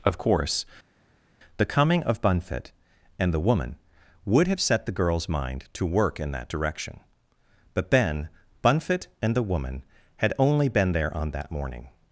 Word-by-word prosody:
Of - - +2
course, - - +1 0.9
the - - +3
coming 160 +4 +3
of 115 -4 -1
Bunfit 90 -9 -1 0.5
and 90 -2 +2
the 80 - +1
woman 95 - +1 0.5
would 135 - +5
have 195 -1 0
set 115 -3 +3
the - - -3
girl's 85 -2 0
mind 65 -4 -4
to 95 - -3
work 95 +1 +1
in 75 -2 -4
that 65 -2 -8
direction; 75 0 -4 0.8
but - - -2
then 75 +1 +3 0.3
Bunfit 160 +9 +3 0.2
and 115 +2 +1
the 125 - +2
woman 70 -9 -4 0.3
had - - +1
only 145 +1 +5
been 100 -6 +2
there 80 0 -1
on 75 -1 -3
that 70 +1 -8
morning. 65 -5 -8
90 Hz, 165 wpm, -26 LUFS, 75-115 Hz, 0.9 s, would